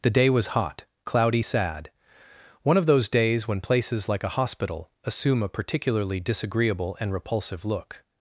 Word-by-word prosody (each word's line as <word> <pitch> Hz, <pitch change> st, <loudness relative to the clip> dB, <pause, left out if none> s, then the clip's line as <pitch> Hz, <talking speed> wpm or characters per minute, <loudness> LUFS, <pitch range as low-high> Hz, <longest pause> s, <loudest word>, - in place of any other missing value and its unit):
The 125 Hz, -, +4 dB
day 130 Hz, +3 st, +5 dB
was 120 Hz, -7 st, +2 dB
hot, -, -, -3 dB, 0.2 s
cloudy, 115 Hz, -1 st, +2 dB
sad 85 Hz, -, 0 dB, 0.7 s
one 155 Hz, +6 st, +4 dB
of 185 Hz, -4 st, +3 dB
those 135 Hz, -9 st, +5 dB
days 115 Hz, -1 st, +2 dB
when 100 Hz, -4 st, -3 dB
places 120 Hz, -2 st, 0 dB
like 105 Hz, -2 st, -2 dB
a -, -, -4 dB
hospital 130 Hz, -2 st, -3 dB
assume 130 Hz, -5 st, +3 dB
a 100 Hz, -, -3 dB
particularly 110 Hz, -, -2 dB
disagreeable 100 Hz, -1 st, -1 dB
and 105 Hz, -3 st, -4 dB
repulsive 95 Hz, -1 st, -3 dB
look. 105 Hz, -1 st, -6 dB
115 Hz, 160 wpm, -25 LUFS, 100-125 Hz, 0.7 s, day